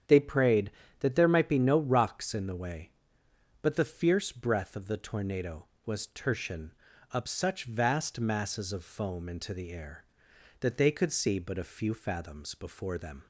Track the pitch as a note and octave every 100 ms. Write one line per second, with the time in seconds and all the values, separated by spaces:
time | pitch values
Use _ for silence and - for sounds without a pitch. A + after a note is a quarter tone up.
0 | - C#3+ C#3 C#3 B2+ A2 G2 - - _
1 | C#3 C3 E3+ E3+ D#3+ C#3+ B2+ D3+ C#3+ B2+
2 | A2 - - G#2+ F#2+ F2+ F2+ E2 E2 _
3 | _ _ _ _ _ _ D3+ D3+ D3+ -
4 | E3+ F#3+ - - A#2+ G#2+ F#2+ G#2 G2 G#2
5 | - G#2+ G2 F#2+ F2 D#2+ - _ - G#2
6 | - - C3+ A#2 - E2+ D#2 _ _ -
7 | _ B2+ - - F#3 F#3 B2+ A2+ A#2+ D3
8 | - - A2+ G#2+ G2+ - F#2 F#2+ - -
9 | G2+ F2 F2 F2 - F#2 F2 E2+ D2 -
10 | _ _ _ - - _ B2+ - D3 D3
11 | E3 - A#2 G2 F2 F#2 E2+ - G#2+ A2
12 | - F2 E2 D2 D2+ - F2+ - F#2+ F2
13 | E2 C#2